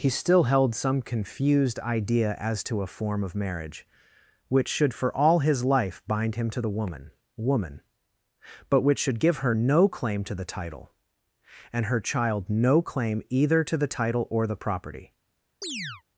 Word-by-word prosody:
He 140 - +3
still 175 +7 +4
held 135 -1 +3
some 135 +3 -1
confused 130 +4 0
idea 115 -2 0
as 110 0 -3
to 110 -5 -3
a 95 - -4
form 105 +1 -4
of 95 -1 -7
marriage 90 -6 -6 0.6
which 130 0 +2
should 145 -6 +1
for 125 - -2
all 155 +2 +4
his 145 -5 +2
life 130 -8 +1
bind 110 +1 -1
him 115 +1 -2
to 125 - -4
the 110 -2 -2
woman 85 -9 -6 0.3
woman, 110 - -2 0.9
but 135 -2 +4
which 140 +1 +3
should 125 -4 -1
give 160 -2 +2
her 120 - +3
no 140 - +4
claim 105 - -4
to 100 - -6
the 95 -1 -7
title, 85 -3 -10 0.8
and 120 -1 -2
her 115 +1 0
child 105 -2 -1
no 125 +8 +4
claim 115 -9 -3
either 150 +5 +3
to 160 +1 -2
the 145 -3 -1
title 115 -1 -1
or 115 0 +1
the 110 -1 -4
property. - - -7
115 Hz, 170 wpm, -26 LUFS, 105-135 Hz, 0.9 s, still